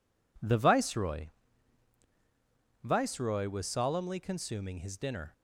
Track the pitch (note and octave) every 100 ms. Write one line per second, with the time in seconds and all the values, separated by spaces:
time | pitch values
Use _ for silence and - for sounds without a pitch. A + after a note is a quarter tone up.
0 | _ _ _ - G#2+ A#2 C#3+ B3+ - A#2
1 | F2+ D2+ D#2 _ _ _ _ _ _ _
2 | _ _ _ _ _ _ _ _ A#2+ G3
3 | C4+ - A#2+ G#2 G2+ G2 F#2 C3 B2+ E3+
4 | F3+ F#3 - F3+ - A2 F#2+ F#2 G2 F#2+
5 | C#3 G#2+ D2+ _